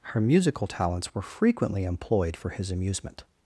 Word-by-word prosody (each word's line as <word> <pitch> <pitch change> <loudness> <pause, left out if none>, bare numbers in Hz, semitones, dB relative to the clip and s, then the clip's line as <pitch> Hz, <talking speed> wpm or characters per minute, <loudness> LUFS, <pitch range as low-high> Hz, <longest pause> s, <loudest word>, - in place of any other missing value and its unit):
Her 115 - -2
musical 145 - +4
talents 90 -3 -3
were 100 - -4
frequently 105 - +1
employed 90 -1 -1
for 90 - -7
his 95 +1 -6
amusement. 95 +1 -4
95 Hz, 155 wpm, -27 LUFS, 90-115 Hz, -, musical